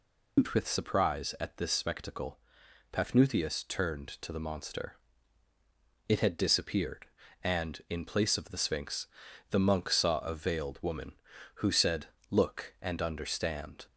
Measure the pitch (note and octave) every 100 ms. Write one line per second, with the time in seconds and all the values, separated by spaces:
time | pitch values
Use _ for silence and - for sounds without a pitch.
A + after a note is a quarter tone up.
0 | _ _ _ - - A2+ - - - G2
1 | F2 D2 - - E2 - E2+ - - D#2+
2 | - - - - _ - - - _ -
3 | A#2 B2 C3+ G2 D#2 - - - F2 D2
4 | D2 - - D#2 D#2 D#2 - - - -
5 | _ _ _ _ _ _ _ _ _ _
6 | - G#2 G#2+ E2 F#2 - - G#2 D2 -
7 | - _ - - F#2 F2+ D#2+ D#2 - E2+
8 | E2 G#2 G#2+ - E2 E2+ - D2+ C#2+ -
9 | - - - - _ G2+ G2 F#2+ - -
10 | F2 E2 - D#2+ F#2 E2 C#2+ C#2 F2 D#2
11 | C2 - _ - - - G#2 - F2+ E2
12 | - _ _ G2+ E2+ - - _ F#2+ E2
13 | E2 D2+ D2+ - E2+ D2+ D2 C#2 -